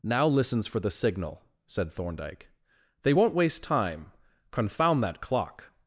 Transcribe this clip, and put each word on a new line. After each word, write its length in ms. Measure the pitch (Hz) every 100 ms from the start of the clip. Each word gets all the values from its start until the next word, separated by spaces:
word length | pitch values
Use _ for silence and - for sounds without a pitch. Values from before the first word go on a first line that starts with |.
"Now 240 | 107 120 156
listens 400 | 139 123 120 101
for 120 | 110
the 100 | 98
signal," 540 | - 117 92 80 78 _ _ -
said 240 | - 82
Thorndyke. 580 | - 87 80 76 - - _ _ _ _ _
"They 100 | 135
won't 240 | 147 226
waste 300 | 170 165 -
time. 480 | - 143 95 80 78 _ _ _ _
Confound 500 | - 107 - 165 151
that 160 | 104 78
clock!" 520 | - 127 92 - - _